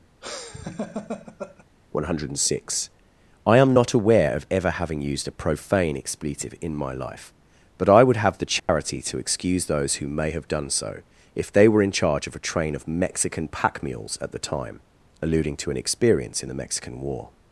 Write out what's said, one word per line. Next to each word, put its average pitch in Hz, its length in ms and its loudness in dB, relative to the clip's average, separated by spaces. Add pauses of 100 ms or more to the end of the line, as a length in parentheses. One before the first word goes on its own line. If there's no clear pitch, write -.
(1900)
One 76 120 -2
hundred 76 340 -4
six,:" - 500 -4 (560)
I 113 140 8
am 135 160 6
not 123 200 4
aware 98 440 4
of - 140 -6
ever 92 180 0
having 80 320 -4
used 69 260 -4
a - 120 -10
profane 80 580 0
expletive - 640 -8
in 78 140 -6
my 69 180 -6
life, 62 400 -10 (460)
but 92 100 4
I 107 140 12
would 127 140 6
have 104 200 2
the - 80 -4
charity - 560 -2
to - 160 -8
excuse 90 480 -2
those 71 300 -2
who 73 120 -6
may 78 240 -2
have 80 160 -8
done 71 220 -4
so - 320 -6 (340)
if - 160 -6
they 104 160 8
were 107 140 6
in 98 100 2
charge 76 360 0
of 80 80 -12
a - 120 -10
train 78 280 -2
of 67 120 -10
Mexican 82 640 -2
pack - 320 -2
mules 58 400 -8
at - 120 -8
the - 60 -10
time," 58 420 -8 (420)
alluding 78 340 0
to - 140 -6
an 67 60 -4
experience 71 640 0
in 67 80 -10
the 67 100 -8
Mexican - 400 -10
War. 65 320 -8 (200)